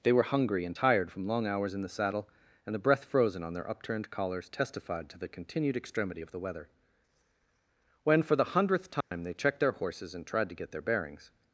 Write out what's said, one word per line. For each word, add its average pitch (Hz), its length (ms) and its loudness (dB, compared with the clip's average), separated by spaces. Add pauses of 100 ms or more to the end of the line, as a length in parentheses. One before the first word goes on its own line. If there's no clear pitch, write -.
They 120 100 6
were 123 100 6
hungry 101 420 2
and 87 100 -6
tired 104 380 2
from 95 180 -6
long 110 200 0
hours 101 260 -2
in 98 80 -4
the 92 80 -6
saddle, 101 400 -2 (360)
and 107 100 -4
the 107 40 -4
breath 135 260 4
frozen 104 380 2
on 85 100 -6
their 87 160 -6
upturned 110 420 -6
collars 92 380 -4
testified 87 600 -6
to - 80 -18
the 87 120 -8
continued 135 480 -4
extremity 92 460 -4
of 80 100 -10
the 90 80 -10
weather 87 300 -8 (1400)
when 156 160 6
for 156 160 2
the 131 80 6
hundredth 185 460 2
time 87 320 -4
they 87 100 -6
checked - 280 0
their 135 100 4
horses 90 420 -6
and 85 140 -10
tried 107 200 0
to 87 80 -12
get 80 160 -10
their 78 120 -6
bearings. 80 480 -4 (240)